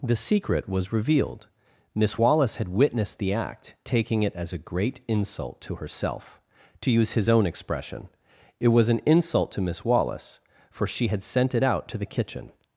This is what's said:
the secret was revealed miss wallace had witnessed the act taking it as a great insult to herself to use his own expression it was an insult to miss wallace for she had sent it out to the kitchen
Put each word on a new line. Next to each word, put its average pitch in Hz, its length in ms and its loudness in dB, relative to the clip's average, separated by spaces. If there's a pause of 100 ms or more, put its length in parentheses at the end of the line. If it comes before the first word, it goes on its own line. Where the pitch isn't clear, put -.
the 117 120 2
secret 113 520 0
was 92 240 -2
revealed 113 560 0 (460)
miss 107 260 0
wallace 127 380 4
had 92 140 -4
witnessed 107 500 0
the 95 140 0
act 98 500 -6
taking 113 400 0
it 101 100 0
as 87 200 -6
a 90 40 -6
great 92 500 -4
insult 101 540 -2
to 85 160 -8
herself 73 600 -8 (420)
to 131 100 -2
use 113 200 2
his 107 180 0
own 113 200 4
expression 73 600 -8 (500)
it 120 80 2
was 117 220 6
an 117 160 2
insult 156 480 2
to 101 80 -2
miss 87 220 -2
wallace 87 560 -2 (300)
for - 160 -4
she 113 220 -2
had 98 160 -2
sent 127 320 0
it 143 80 2
out 110 240 -2
to - 100 -8
the 101 80 -4
kitchen - 460 -6 (240)